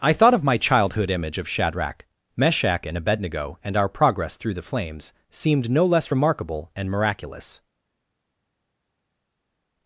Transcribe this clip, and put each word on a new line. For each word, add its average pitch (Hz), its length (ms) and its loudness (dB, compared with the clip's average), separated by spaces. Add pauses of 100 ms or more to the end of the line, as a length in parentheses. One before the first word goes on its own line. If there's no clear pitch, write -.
I 151 100 4
thought 233 200 6
of 190 100 0
my 135 140 2
childhood 104 540 2
image 82 260 -2
of 90 100 -6
Shadrach, 82 580 -4 (300)
Meshach 117 520 0
and 80 100 -6
Abednego, 80 640 -4
and 98 140 -2
our 101 100 2
progress 95 480 0
through 104 200 -6
the 87 80 -8
flames 82 500 -6 (160)
seemed 143 400 0
no 147 160 4
less 170 260 2
remarkable 110 680 -2
and 95 120 -4
miraculous. 98 720 -4 (2250)